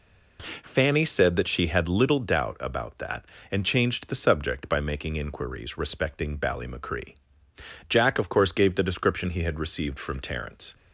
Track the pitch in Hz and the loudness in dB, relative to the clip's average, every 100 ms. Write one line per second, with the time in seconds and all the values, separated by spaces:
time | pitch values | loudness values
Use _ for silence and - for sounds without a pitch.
0 | _ _ _ - - - - - 135 147 | _ _ _ -16 -14 -14 -2 2 4 4
1 | 156 - 90 87 - - 87 90 85 95 | 2 4 4 4 0 0 2 2 2 2
2 | 131 147 104 82 57 - 65 65 57 - | 4 2 2 -2 -2 -6 -6 -6 -8 -10
3 | - 58 - - - 98 98 127 120 - | -10 -10 -12 -20 -6 -2 0 2 0 -2
4 | - - 131 82 69 62 - 73 71 73 | -4 2 4 4 2 -6 -2 -2 -2 -4
5 | 80 78 73 - 64 64 55 - 73 - | -4 -4 -6 -6 -8 -8 -10 -4 -4 -2
6 | - - 76 71 65 62 62 62 - 58 | -4 -4 -6 -2 -4 -4 -8 -10 -8 -8
7 | - - _ _ _ - - - - 117 | -10 -20 _ _ _ -20 -18 -18 0 4
8 | 117 - 104 107 98 - 98 90 90 82 | 4 2 2 4 4 4 4 4 0 2
9 | 98 90 90 85 82 76 76 - 73 67 | 0 0 -4 -2 -4 -2 -2 -2 -2 -4
10 | - 67 - 64 - - - - _ | -8 -8 -6 -8 -8 -6 -6 -6 _